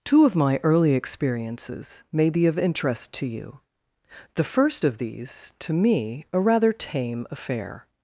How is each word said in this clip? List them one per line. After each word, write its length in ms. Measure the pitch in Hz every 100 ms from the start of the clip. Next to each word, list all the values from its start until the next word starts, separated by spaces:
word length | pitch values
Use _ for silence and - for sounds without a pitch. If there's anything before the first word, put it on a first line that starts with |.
Two 220 | - 302
of 100 | 294
my 240 | 180 139 135
early 300 | 160 160 160
experiences 1080 | 131 - - 139 120 113 117 - 123 - - _
may 180 | 156 160
be 180 | 165 170
of 100 | 160
interest 560 | 185 160 139 117 -
to 120 | -
you. 340 | 131 113 110 139 _ _ _ _ _ - -
The 80 | -
first 420 | 156 - 294 -
of 140 | 147 113
these 560 | 113 110 120 - - _
to 140 | -
me 520 | 160 226 185 110 127 -
a 80 | 185
rather 320 | 202 226 226
tame 560 | 220 - 143 120 120 120
affair. 560 | - - 120 95 110 _ _